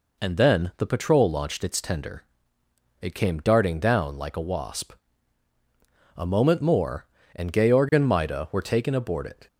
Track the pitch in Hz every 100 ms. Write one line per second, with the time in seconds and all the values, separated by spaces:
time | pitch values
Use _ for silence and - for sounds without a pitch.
0 | _ _ 98 85 135 95 87 _ 104 -
1 | - 156 101 76 73 - 95 - - 82
2 | - - _ _ _ _ _ _ _ _
3 | - - 101 80 110 113 95 80 107 117
4 | 73 69 73 82 82 90 60 - - -
5 | _ _ _ _ _ _ _ _ _ _
6 | _ - 87 98 139 165 147 131 71 64
7 | _ _ _ - 87 107 113 127 139 147
8 | 139 90 76 69 - 98 - 117 135 135
9 | 113 80 - - -